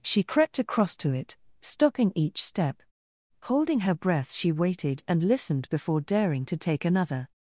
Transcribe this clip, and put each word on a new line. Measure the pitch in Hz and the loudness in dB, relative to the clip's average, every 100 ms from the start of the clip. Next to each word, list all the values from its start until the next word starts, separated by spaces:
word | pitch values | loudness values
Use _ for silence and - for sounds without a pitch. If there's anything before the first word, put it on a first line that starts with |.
She | - 208 | 0 0
crept | 185 - 311 - | 0 0 0 0
across | 240 233 196 - | -2 0 0 0
to | 147 | -2
it, | 131 - - - - | -2 -6 -16 -18 -8
stopping | - - 294 - 214 | -6 2 2 4 0
each | 175 151 - | 2 0 0
step. | - - 151 - _ _ _ _ _ _ | -4 -2 -2 -4 _ _ _ _ _ _
Holding | - 269 311 277 | -2 0 2 2
her | 190 | 0
breath | 165 185 160 131 | 0 0 0 -2
she | - 175 | -2 -2
waited | 156 175 180 143 135 - | 0 0 0 -4 -4 -2
and | 165 | 0
listened | 180 262 - 139 131 | 2 0 0 -2 -2
before | 151 - 156 | -4 0 -2
daring | 147 208 202 139 | 0 0 0 -2
to | 131 160 | -4 -4
take | - 151 | -2 -2
another. | 170 185 175 131 131 _ | 2 0 0 -4 -8 _